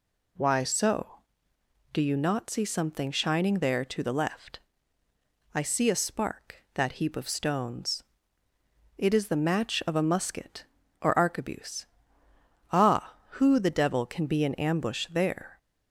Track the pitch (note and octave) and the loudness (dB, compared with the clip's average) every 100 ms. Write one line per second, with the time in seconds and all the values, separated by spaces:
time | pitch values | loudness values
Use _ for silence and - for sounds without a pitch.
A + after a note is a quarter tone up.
0 | _ _ _ - C#3 C3 C3 - G#3+ - | _ _ _ -2 2 2 0 0 2 0
1 | - - _ _ _ _ _ _ _ - | -4 -16 _ _ _ _ _ _ _ -2
2 | C#3+ C#3+ C#3+ A3 - - G#3 - D#3 - | 0 2 0 0 -4 -4 -2 -2 -4 -4
3 | C#3 - D#3+ D#3+ F#3+ G3 C#3 B2+ C3 - | -4 -2 0 2 2 2 0 0 -2 -4
4 | B2 C3+ D3+ - - - _ _ _ _ | -2 0 -2 -4 -20 -20 _ _ _ _
5 | _ _ _ _ _ - - - A#3+ F#3 | _ _ _ _ _ -6 -4 0 0 0
6 | - - G#3+ - _ - _ - C3 - | -4 -4 -4 -6 _ -20 _ -4 -4 -2
7 | D#3 B2 B2+ - D3+ C#3+ A#2+ B2 - - | -4 -4 -6 -4 -2 -2 -4 -6 -6 -8
8 | _ _ _ _ _ _ _ _ _ - | _ _ _ _ _ _ _ _ _ -2
9 | G3 G#3+ G3+ D#3 D#3 F#3+ A3+ - - D#3 | 2 2 0 0 2 2 0 -4 -2 0
10 | D#3 E3+ - - - - - _ _ _ | 2 0 -2 -8 -14 -20 -20 _ _ _
11 | - - F3 - C3 - - - - _ | 0 4 2 0 -10 -12 -10 -12 -14 _
12 | _ _ _ _ _ _ _ F3 G#3 D3+ | _ _ _ _ _ _ _ 4 6 4
13 | - - _ - C4+ C4 F#3 D3+ D3 B2+ | -2 -20 _ 2 4 6 4 2 2 2
14 | A#2+ - D3 D3+ C#3+ - D3+ E3 A#2+ - | -2 -4 0 2 2 0 0 0 -2 -4
15 | - E3 F#3 - - - _ _ _ | -4 0 0 -2 -10 -20 _ _ _